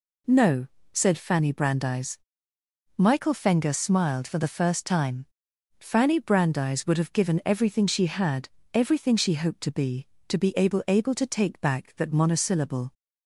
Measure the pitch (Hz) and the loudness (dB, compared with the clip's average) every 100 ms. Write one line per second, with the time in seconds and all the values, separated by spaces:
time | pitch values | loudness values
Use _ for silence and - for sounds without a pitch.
0 | _ _ - 262 214 131 131 - - - | _ _ 2 4 6 2 -4 -16 -10 0
1 | 196 165 - 170 151 143 143 135 131 127 | 0 0 0 0 0 0 -2 0 -2 -4
2 | 131 - _ _ _ _ _ _ _ - | -8 -12 _ _ _ _ _ _ _ 2
3 | 196 294 320 269 202 170 151 143 - 185 | 2 4 0 0 0 2 0 -4 0 0
4 | 170 131 131 165 156 - 175 170 - 175 | 0 -2 -4 -4 -4 -2 -2 -2 -2 -2
5 | 135 127 135 _ _ _ _ _ - 220 | -2 -6 -12 _ _ _ _ _ -2 2
6 | 277 330 - 196 170 147 135 135 - 165 | 2 0 2 2 2 0 -2 -4 -2 -2
7 | 170 - 180 165 - 202 226 220 202 - | 0 0 0 0 0 0 0 0 0 0
8 | 175 175 180 131 - - _ 233 247 311 | -2 0 -2 -2 -8 -20 _ -2 0 0
9 | 254 220 - 151 165 - - 143 135 127 | 0 0 0 0 -2 -4 -6 -4 -4 -6
10 | - - _ 180 190 - 190 190 - 202 | -10 -20 _ -2 0 2 0 0 0 0
11 | 247 254 262 - 196 - 151 127 - - | 0 -2 -4 -2 -2 -2 -4 -4 -8 -6
12 | 156 151 160 165 - 175 135 131 127 _ | -2 2 2 0 0 -2 -2 -4 -8 _
13 | _ _ | _ _